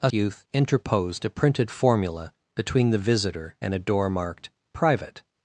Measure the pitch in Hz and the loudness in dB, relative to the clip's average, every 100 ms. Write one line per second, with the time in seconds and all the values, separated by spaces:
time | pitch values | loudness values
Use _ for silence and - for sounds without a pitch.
0 | 131 113 104 - _ 135 139 135 - 104 | 0 0 -2 -4 _ 0 2 0 2 0
1 | 90 - 107 - 147 139 113 - 131 113 | 0 -4 -8 0 0 2 -4 2 2 4
2 | 90 82 80 _ _ - - 131 120 110 | 0 -4 -12 _ _ -8 -2 2 2 2
3 | 98 117 98 82 80 _ 104 95 95 101 | 2 2 0 -6 -14 _ -4 -4 0 0
4 | 98 92 87 85 - _ _ - 165 135 | 2 -2 -4 -8 -18 _ _ 0 2 2
5 | - - _ _ | -4 -18 _ _